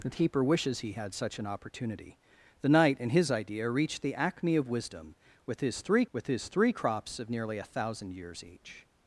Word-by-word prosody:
The 130 Hz, -, -4 dB
keeper 140 Hz, -1 st, +1 dB
wishes 135 Hz, -3 st, +2 dB
he 110 Hz, -4 st, -7 dB
had 105 Hz, -3 st, -8 dB
such 110 Hz, +3 st, -5 dB
an 105 Hz, -, -6 dB
opportunity. 105 Hz, +1 st, -8 dB, 0.4 s
The 140 Hz, -, +1 dB
knight, 150 Hz, -3 st, +7 dB
in 120 Hz, -1 st, -3 dB
his 170 Hz, -1 st, +4 dB
idea, 110 Hz, 0 st, -2 dB
reached 145 Hz, +6 st, 0 dB
the 140 Hz, -2 st, -3 dB
acme 175 Hz, -1 st, 0 dB
of 145 Hz, -6 st, +1 dB
wisdom 85 Hz, -10 st, -6 dB, 0.3 s
with -, -, -6 dB
his -, -, -2 dB
three 225 Hz, +6 st, +4 dB
with -, -, -6 dB
his 125 Hz, -6 st, -2 dB
three 225 Hz, +6 st, +4 dB
crops 110 Hz, -, -3 dB
of 120 Hz, -1 st, -9 dB
nearly 110 Hz, -2 st, -4 dB
a 100 Hz, -, -7 dB
thousand 110 Hz, -3 st, -6 dB
years 85 Hz, -2 st, -12 dB
each. -, -, -18 dB
120 Hz, 205 wpm, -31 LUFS, 105-150 Hz, 0.4 s, knight